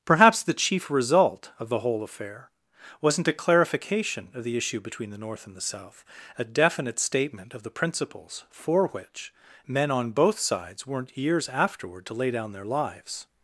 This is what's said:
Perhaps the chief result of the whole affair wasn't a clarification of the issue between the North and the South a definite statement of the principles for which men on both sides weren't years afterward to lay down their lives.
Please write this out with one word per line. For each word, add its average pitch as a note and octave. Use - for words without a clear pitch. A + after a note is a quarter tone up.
Perhaps G#3+
the E3
chief -
result C3+
of A2+
the A#2
whole A2
affair G#2
wasn't D3+
a D#3+
clarification E3+
of B2
the A#2+
issue A#2
between G#2+
the G#2
North A2
and F#2+
the F#2
South -
a B2
definite B2+
statement C3+
of A2+
the A2+
principles -
for F3
which -
men C#3
on A#2+
both E3
sides F#2
weren't C3
years D3+
afterward A2+
to -
lay B2+
down A2
their G2
lives. B2+